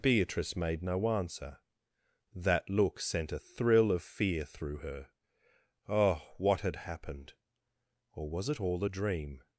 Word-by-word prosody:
Beatrice 120 -9 +3
made 80 -2 -2
no 90 +4 0
answer; 85 - -3 0.7
that 90 -1 +2
look 100 0 +2
sent 80 -2 -2
a - - -3
thrill 115 -3 +4
of 90 - +1
fear 90 -5 -1
through 75 0 -8
her. 70 -2 -10 0.8
Oh; 100 -6 +2
what - - +3
had - - -2
happened! 70 0 -10 0.8
Or 75 -1 -7
was 90 - -3
it 150 - -2
all 90 +1 0
a 100 - +2
dream? 90 -9 -4
90 Hz, 145 wpm, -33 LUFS, 80-100 Hz, 0.8 s, thrill